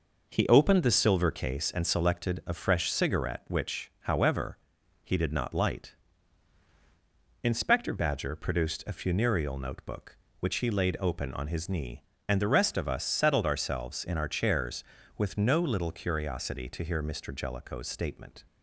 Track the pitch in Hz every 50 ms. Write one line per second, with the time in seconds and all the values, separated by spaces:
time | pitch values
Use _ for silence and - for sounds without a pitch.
0 | _ _ _ _ _ _ - - - - - - 147 - 196 185 143 123 110 -
1 | - 110 98 87 87 82 - - - 65 65 71 - - - 87 85 - - 85
2 | 85 87 87 - - 92 87 73 - - 87 - - - 92 82 - - - -
3 | 185 156 107 80 64 62 60 - _ - 87 80 67 - - - - - _ _
4 | - - 80 73 104 151 147 98 60 53 - _ _ _ _ _ _ _ _ _
5 | _ - 95 85 82 71 73 67 64 - - 82 104 95 62 - - - - _
6 | _ _ _ _ _ _ _ _ _ _ _ _ _ _ _ _ _ _ _ _
7 | _ _ _ _ _ _ _ _ - 117 117 - - - - 240 - - - 92
8 | 82 76 71 69 - 69 76 - - - 82 85 80 78 - - - - 98 -
9 | - 92 87 95 117 123 110 85 73 71 67 67 67 65 64 - _ - 55 -
10 | _ - - _ _ _ _ - - 92 - - - 117 104 101 92 92 90 -
11 | 95 90 82 - 73 65 - 71 71 73 82 80 - - 95 82 69 60 58 -
12 | _ _ _ _ _ - 101 95 104 104 127 175 202 - - - 73 71 65 -
13 | - - - - - 151 147 120 87 78 71 - - - 71 62 60 64 - -
14 | - - 87 80 76 73 - - - 110 87 71 64 60 - - - - - -
15 | - - - - 104 98 - 107 101 117 139 165 180 151 113 92 85 82 - -
16 | - 90 80 78 76 73 64 62 - - - 64 64 - - - 76 78 87 80
17 | 76 76 73 - - - 69 - - 64 62 62 - - - 62 62 - - -
18 | 85 76 67 - 52 50 - - - _ _ _